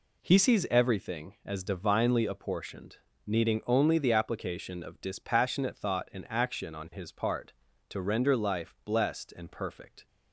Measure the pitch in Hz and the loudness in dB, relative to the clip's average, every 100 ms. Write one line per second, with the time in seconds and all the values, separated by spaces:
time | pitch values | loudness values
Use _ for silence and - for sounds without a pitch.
0 | _ _ - 196 - 226 143 123 123 107 | _ _ 4 6 6 4 4 4 4 0
1 | - 82 80 - - 98 90 92 104 104 | -2 -8 -8 -14 -6 -6 -2 -2 2 4
2 | 120 120 107 98 - 87 - - 80 - | 4 2 0 -4 -4 -6 -6 -14 -16 -20
3 | _ _ - 110 113 110 - 127 151 160 | _ _ -2 2 2 0 2 4 4 4
4 | 139 110 - 113 101 87 - 90 80 92 | 2 2 0 -4 -4 -6 -6 -8 -8 -8
5 | 95 92 - 120 127 - 131 - 104 92 | -8 -8 0 0 2 -2 -4 -4 -2 -2
6 | - 95 - 113 123 - 87 78 80 95 | -4 -12 -6 -2 -2 -4 -8 -10 -10 -10
7 | 85 - 107 82 - _ _ _ _ 101 | -12 -6 -4 -4 -8 _ _ _ _ -6
8 | 92 113 127 127 104 90 82 _ - 113 | -2 0 2 0 0 -4 -6 _ -2 0
9 | 98 - - - 82 - 92 - - - | 0 -4 -14 -14 -14 -8 -8 -8 -20 -20
10 | _ _ _ | _ _ _